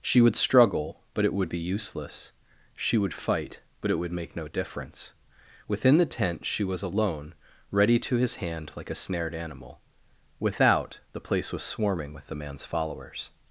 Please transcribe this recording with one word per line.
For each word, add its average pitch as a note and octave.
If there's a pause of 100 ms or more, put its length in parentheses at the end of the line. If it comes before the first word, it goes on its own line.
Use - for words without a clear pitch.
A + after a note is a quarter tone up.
She -
would A#2
struggle, E2 (120)
but G#2
it F#2
would F#2
be F2
useless; E2+ (440)
she -
would G2
fight, E2 (200)
but G2+
it F#2+
would E2+
make F2
no D#2+
difference. - (540)
Within C3
the F3
tent F2+
she -
was F#2
alone, F2 (360)
ready G#2+
to B2
his A#2+
hand E2
like E2+
a E2
snared E2+
animal; D#2 (580)
without, G#2 (120)
the -
place -
was E2
swarming F2
with D#2
the D#2+
man's D2
followers. D#2 (200)